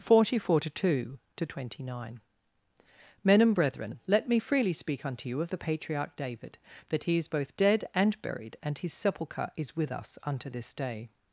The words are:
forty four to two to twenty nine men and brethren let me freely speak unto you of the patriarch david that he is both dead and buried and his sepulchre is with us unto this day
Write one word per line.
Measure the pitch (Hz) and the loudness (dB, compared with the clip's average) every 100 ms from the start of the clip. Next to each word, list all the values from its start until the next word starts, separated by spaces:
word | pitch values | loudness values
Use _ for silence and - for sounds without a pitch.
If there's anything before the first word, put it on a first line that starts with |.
forty | - 226 220 | 6 6 6
four | 240 - 160 | 0 4 2
to | 151 | 2
two | - 190 139 120 131 _ | -2 0 0 -2 -12 _
to | - | -6
twenty | 160 - 123 - 127 | -6 -4 -10 -8 -8
nine | 123 117 117 _ _ _ _ _ _ _ _ - _ | -8 -10 -12 _ _ _ _ _ _ _ _ -20 _
men | 190 208 | 6 8
and | 233 | 8
brethren | 190 143 - 107 - - | 6 2 0 -8 -8 2
let | 208 247 | 2 4
me | 233 | 0
freely | - 277 214 | 2 2 2
speak | 165 - 139 | 0 -4 -4
unto | 143 120 127 | -4 -6 -6
you | 131 | -4
of | 170 | -4
the | - | -4
patriarch | - 156 - 147 147 | -2 -4 -2 -4 -4
david | - 135 117 - - _ - _ | -6 -8 -8 -14 -18 _ -20 _
that | 151 | -4
he | - 170 | 0 0
is | 160 | 0
both | 151 139 - | -4 -4 2
dead | 196 214 - | 4 4 0
and | - 208 208 | 2 2 0
buried | - - 110 - | -8 -8 -10 -8
and | 151 143 | -6 -4
his | 175 | -6
sepulchre | - 202 - 160 - 123 - | -2 -2 -2 -8 -6 -6 -6
is | 147 | -8
with | 165 147 | -4 -4
us | 117 110 - | -6 -10 -10
unto | - 131 139 | -6 -6 -6
this | 120 - | -10 -10
day | - 131 110 113 _ _ | -6 -6 -6 -12 _ _